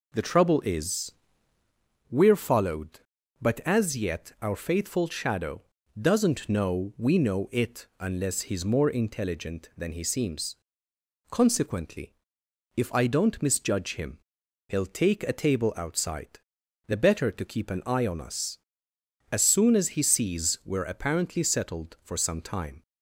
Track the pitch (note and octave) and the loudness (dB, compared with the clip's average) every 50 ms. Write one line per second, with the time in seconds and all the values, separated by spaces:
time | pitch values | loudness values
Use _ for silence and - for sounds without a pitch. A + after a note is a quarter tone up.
0 | _ _ - A2+ - - - E3+ F#3 E3+ D#3+ C#3+ - G#2+ F2 D#2 D#2 F2+ - - | _ _ -4 -4 -4 2 4 4 6 6 4 2 2 0 -2 -2 -4 -4 -6 -6
1 | - - _ _ _ _ _ _ _ _ _ _ _ _ _ _ _ _ _ _ | -8 -10 _ _ _ _ _ _ _ _ _ _ _ _ _ _ _ _ _ _
2 | _ _ A#2 C3+ F#3 G#3+ G#3 F3+ - - C3+ A2 G2 F2+ D#2 D#2 D#2 D#2+ - - | _ _ 2 6 6 6 6 4 2 2 2 2 2 0 -2 -4 -8 -12 -14 -20
3 | _ _ _ _ _ _ _ _ A#2+ A#2 A2+ - - D#3 F#3+ A3+ G#3+ E3+ C#3 A#2+ | _ _ _ _ _ _ _ _ 0 0 0 0 -2 2 2 2 2 0 -2 -2
4 | G#2+ F2 D#2+ - _ - - _ - G#2+ G2 - - - E3+ G3+ G3+ - - F#3 | -2 -2 -2 -4 _ -16 -14 _ -4 -4 -4 -4 -2 0 0 0 0 0 -2 -2
5 | F3 E3 - - - C#3 G#2+ F#2 D#2+ D2+ D#2 - _ _ _ _ _ _ _ G#2+ | -2 -2 -4 -4 -2 -2 -2 -2 -2 -6 -8 -10 _ _ _ _ _ _ _ 0
6 | G#2+ D#3+ G#3 A3 G#3+ F3+ C3+ - - - G#2 G#2 G2+ F#2 F2+ F2+ F#2 G2+ - - | 2 2 4 4 4 2 2 0 -2 0 0 2 2 2 0 -2 -4 -6 -8 -2
7 | A2 B2+ F3+ F#3+ C#3+ G#2+ F#2+ F#2+ G2 - - A#2+ A#2 - - - - _ _ _ | 0 2 4 4 4 2 0 -2 -4 -2 -2 -2 -2 -2 -4 -20 -20 _ _ _
8 | F#2+ F#2+ F#2 F2+ F#2+ F#2+ F2+ - - - G#2 F2 F2 G2+ A#2+ C3+ D3 D3 - B2 | -6 -4 -2 -2 -2 -2 -4 -6 -6 -4 -6 -4 0 0 2 2 2 2 0 -2
9 | A2+ G#2 - - G#2 F#2 E2+ D2+ - E2 E2 D#2+ - - _ - E2+ E2 D#2+ E2+ | -2 -2 -4 -4 -4 -4 -4 -6 -8 -10 -10 -10 -14 -18 _ -8 -8 -8 -6 -6
10 | E2 - - C3 B2 F#2 D#2 D2+ - - - _ _ _ _ _ _ _ _ _ | -6 -4 -2 -2 -2 -2 -4 -6 -8 -10 -10 _ _ _ _ _ _ _ _ _
11 | _ _ _ _ _ _ - - B3 A#3 - - D3 - - F2+ D#2 - - - | _ _ _ _ _ _ 2 4 4 4 4 2 -2 -2 -2 -6 -6 -8 -10 -14
12 | D2 - _ _ _ _ _ _ _ _ _ _ _ _ _ - B2 - - B2 | -14 -14 _ _ _ _ _ _ _ _ _ _ _ _ _ -2 -2 0 2 2
13 | B2 B2 B2 D3+ G3+ A3+ - - D3 C#3 - - _ - G2+ G2 F#2 - - - | 2 4 2 4 2 2 2 0 -2 -2 -2 -2 _ 0 0 0 -2 -6 -8 -8
14 | E2 C2+ C#2+ - _ _ _ _ _ _ _ _ _ _ - G2 F#2+ - _ - | -8 -8 -10 -16 _ _ _ _ _ _ _ _ _ _ -2 -2 -2 -4 _ 2
15 | D#3+ F#3+ G#3 - - - B2 - - D3+ C3+ A#2 A#2 A2 - - E2+ D#2+ - - | 2 2 2 2 -2 -4 -4 0 2 2 2 2 2 -2 -2 -2 -8 -6 -4 -4
16 | - - D#2 C#2+ - _ - - _ _ _ _ _ _ _ _ _ - G#2+ G#2 | -4 -4 -6 -8 -10 _ -20 -20 _ _ _ _ _ _ _ _ _ -6 -2 4
17 | C3+ F#3+ G#3+ - - A2+ - - F#2 - - A2 G#2 - G2 F#2 - A#2+ B2+ B2+ | 4 4 4 4 0 -2 -2 -4 -10 -6 -4 -6 -4 -4 -6 -6 -4 -2 0 0
18 | B2 G2+ F2 D#2+ C2 - - - - - - _ _ _ _ _ _ _ _ _ | 0 -2 -2 -6 -8 -10 -8 -8 -8 -8 -10 _ _ _ _ _ _ _ _ _
19 | _ _ _ _ _ _ - - - - - G3 G#3+ A#3+ A#3 G#3 E3+ - - D3+ | _ _ _ _ _ _ -2 2 4 4 6 6 6 6 6 4 2 2 0 0
20 | C#3+ - - - A#2+ F#2+ F2 E2 E2 D#2+ - - _ G2 F#2+ F#2+ E2+ E2 G2 _ | 2 2 2 2 0 -2 -2 -2 -2 -2 -2 -4 _ -4 -4 -4 -2 -4 -8 _
21 | - C#3 D3+ F3 F3+ F3 - F3 D#3 - - B2 G2 - F2 E2 D#2+ - - _ | -2 0 0 0 -2 -2 -2 -2 -2 0 0 -2 -2 -4 -6 -8 -8 -10 -14 _
22 | _ - F2+ E2 - - E2 E2 - - - F#2+ E2 D2 C#2 D2+ _ _ _ _ | _ -8 -4 -4 -2 -2 -4 -6 -8 -6 -6 -6 -6 -6 -10 -16 _ _ _ _